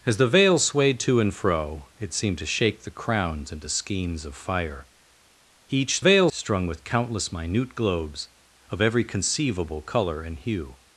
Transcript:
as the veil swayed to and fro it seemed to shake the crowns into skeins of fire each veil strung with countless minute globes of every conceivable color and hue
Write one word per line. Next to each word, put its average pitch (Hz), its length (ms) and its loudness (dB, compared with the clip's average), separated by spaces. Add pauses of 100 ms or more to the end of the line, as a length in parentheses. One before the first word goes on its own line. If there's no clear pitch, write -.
as 113 140 2
the 127 100 4
veil 185 300 6
swayed 139 440 2
to 123 180 4
and 104 120 4
fro 78 540 -2 (140)
it 87 120 -8
seemed 92 280 -2
to 78 60 -8
shake - 380 0
the - 140 -14
crowns 85 540 -2
into 76 180 -12
skeins 87 560 -4
of 71 100 -12
fire 82 520 -6 (840)
each 135 300 0
veil 185 320 6
strung 95 360 -2
with 82 160 -6
countless 120 500 -2
minute 90 440 -2
globes 82 520 -2 (420)
of 92 120 0
every 113 220 4
conceivable 92 800 -4
color 85 400 -2
and 82 180 -10
hue 82 380 -6 (180)